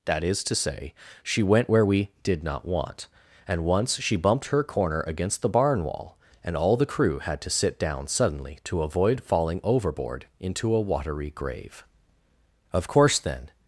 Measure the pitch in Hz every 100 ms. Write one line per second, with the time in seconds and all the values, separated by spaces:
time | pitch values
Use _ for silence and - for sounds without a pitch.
0 | - 78 85 98 - - - - 73 _
1 | - - - - 95 107 - 110 101 98
2 | 101 _ - 85 78 71 - 87 - -
3 | - _ _ - - 85 82 92 - -
4 | - 95 98 127 - 143 139 - 90 78
5 | - 80 90 - 113 113 143 123 80 -
6 | - _ _ _ - 80 87 120 143 -
7 | 113 69 - 73 - - 101 - 85 69
8 | 73 - 117 73 67 73 - 87 78 87
9 | 98 127 - 85 82 87 101 127 92 71
10 | 62 62 - _ 92 87 113 113 101 73
11 | 76 76 73 - 69 65 - - - _
12 | _ _ _ _ _ _ _ 92 - 143
13 | 143 - 85 64 69 _